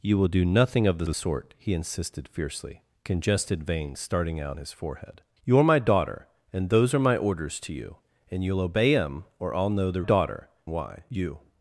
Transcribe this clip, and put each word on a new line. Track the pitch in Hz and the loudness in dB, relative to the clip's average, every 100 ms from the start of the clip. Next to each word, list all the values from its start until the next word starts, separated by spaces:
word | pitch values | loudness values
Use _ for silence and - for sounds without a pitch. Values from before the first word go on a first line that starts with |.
"You | 104 101 | 2 2
will | 92 | 4
do | 92 | 4
nothing | 87 101 127 123 104 | 4 4 4 4 2
of | 85 | 2
the | |
the | 82 | -2
sort," | 80 90 71 - _ | -2 -2 -4 -6 _
he | - | -4
insisted | 87 82 - 82 - 69 | -4 -4 -8 -8 -10 -10
fiercely, | - 71 - 69 - _ _ | -8 -8 -8 -14 -16 _ _
congested | - 90 104 101 - 90 | -4 -2 0 0 0 -4
veins | 76 80 73 69 | -2 -4 -4 -10
starting | - 90 82 80 | -4 -2 -2 -4
out | 73 71 | -6 -8
his | 71 | -12
forehead. | - 80 - - - _ _ | -10 -10 -10 -16 -20 _ _
"You're | - 127 | 4 6
my | 156 156 | 6 4
daughter, | 113 98 76 - - _ _ | 4 2 2 -6 -16 _ _
and | 95 92 | -6 2
those | 110 123 | 4 4
are | 139 | 2
my | 131 120 | 2 2
orders | 101 82 76 - | 0 -2 -6 -8
to | - | -10
you, | 71 52 - _ _ _ | -10 -12 -16 _ _ _
and | 95 | -4
you'll | 92 95 | -2 0
obey | 90 104 123 | 0 2 2
'em | 143 76 69 - _ | 2 0 -6 -14 _
or | 92 | -6
I'll | 92 98 | -2 0
know | 101 95 | 0 -2
the | 90 | -2
daughter | 85 101 80 50 - _ - | 2 2 2 -6 -16 _ -8
why. | 82 71 - _ | -8 -8 -14 _
You...." | 92 87 76 _ _ | -6 -6 -6 _ _